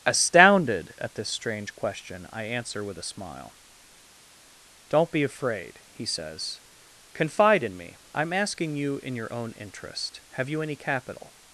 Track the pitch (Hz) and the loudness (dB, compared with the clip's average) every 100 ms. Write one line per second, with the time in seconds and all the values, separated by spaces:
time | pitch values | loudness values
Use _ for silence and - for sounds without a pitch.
0 | - - - 170 190 196 143 95 - - | 2 2 6 10 10 10 4 0 -2 -8
1 | 117 - 104 - 117 107 104 - 107 98 | -8 -6 -6 -6 -6 -6 -8 -4 -4 -4
2 | - 92 90 113 107 120 110 104 101 85 | -12 -12 -10 -8 -4 -4 -4 -6 -6 -8
3 | - - 90 65 57 - - - - - | -10 -10 -10 -10 -12 -18 -20 -20 -20 -20
4 | - - - - - - - - - 147 | -20 -20 -20 -20 -20 -20 -20 -20 2 2
5 | 165 160 139 - 127 104 - - - - | 4 2 0 -2 -4 -4 -8 -16 -20 -10
6 | 110 - 78 80 - - - - - - | -6 -6 -8 -10 -10 -10 -18 -20 -20 -20
7 | - - 160 - 208 202 117 90 87 - | -20 -4 -4 4 6 6 2 -6 -14 -18
8 | - - 165 185 202 - 160 147 143 139 | -6 -4 0 0 -2 -2 -4 -2 -2 -2
9 | 135 120 113 120 117 - 104 - - - | -4 -6 -4 -6 -6 -8 -14 -12 -12 -8
10 | - - - - 131 156 156 143 - 135 | -10 -10 -10 -6 -4 -2 -4 -4 -2 -2
11 | - - - - - | -4 -14 -16 -20 -20